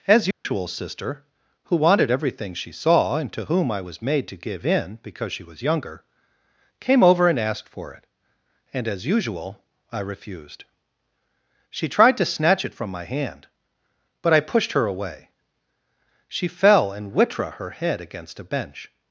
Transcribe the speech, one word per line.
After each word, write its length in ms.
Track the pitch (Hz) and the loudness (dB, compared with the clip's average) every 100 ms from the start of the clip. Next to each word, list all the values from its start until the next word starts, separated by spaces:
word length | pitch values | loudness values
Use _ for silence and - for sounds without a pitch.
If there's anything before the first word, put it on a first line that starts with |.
| - | 6
As 200 | 220 180 | 4 4
usual, 400 | - - 107 90 | -6 -4 -4 -4
sister, 560 | - 87 - 104 143 _ _ _ _ | -8 -10 -8 -8 -8 _ _ _ _
who 100 | _ | _
wanted 340 | 170 160 202 131 | 2 4 4 4
everything 460 | 131 147 - 101 | 2 0 -4 -8
she 160 | 85 - | -8 -12
saw 460 | - 160 165 95 135 | -4 4 4 4 -2
and 140 | 143 | -4
to 120 | - | -8
whom 260 | 95 180 143 | -2 0 0
I 120 | 101 | -2
was 220 | 90 85 | -6 -6
made 260 | 120 151 - | -2 -2 -4
to 100 | 92 | -10
give 280 | 113 92 | -8 -6
in 340 | 98 180 85 110 | -2 -2 -4 -12
because 320 | 110 - 107 | -16 -8 -8
she 100 | - | -8
was 200 | 85 80 | -14 -6
younger, 400 | 127 160 82 78 _ _ _ _ _ _ _ _ | -2 -2 -4 -16 _ _ _ _ _ _ _ _
came 240 | - 262 | 2 6
over 240 | 180 175 175 | 8 6 4
and 120 | 139 | 2
asked 280 | 110 107 - | -2 -4 -8
for 260 | - 78 | -14 -14
it 120 | 69 _ _ _ _ _ _ _ | -14 _ _ _ _ _ _ _
and, 140 | 135 113 | -4 -4
as 200 | 98 110 | -4 0
usual, 560 | 226 131 87 87 104 _ _ _ | 0 0 -6 -8 -12 _ _ _
I 100 | 110 | -6
refused. 640 | 98 98 - 90 73 - - _ _ _ _ _ _ _ _ _ _ | -6 -8 -10 -12 -12 -20 -20 _ _ _ _ _ _ _ _ _ _
She 160 | - 156 | -8 -4
tried 300 | - 233 254 | 6 6 6
to 80 | |
snatch 400 | 165 - 156 185 | -2 2 2 2
it 100 | - | -2
from 140 | - 104 | -8 -8
my 160 | 92 | -8
hand 420 | 85 135 127 73 - _ _ _ _ _ _ _ | -6 -4 -4 -8 -20 _ _ _ _ _ _ _
but 120 | 165 | 2
I 60 | 156 | 2
pushed 340 | - 233 - | 2 -2 0
her 120 | 147 | -2
away. 440 | 110 95 95 73 _ _ _ _ _ _ _ _ _ _ _ | -2 -2 -6 -8 _ _ _ _ _ _ _ _ _ _ _
She 220 | - 180 | -6 -6
fell 420 | - 196 196 101 | 4 6 6 4
and 220 | 101 101 | -4 -4
witra 400 | 120 233 - 85 | 0 0 0 -6
her 180 | - 92 | -6 -10
head 300 | - 170 107 | -4 -4 -4
against 400 | 87 90 82 - | -8 -12 -14 -14
a 20 | |
bench. 480 | 92 143 85 - - _ _ | -6 -6 -6 -12 -20 _ _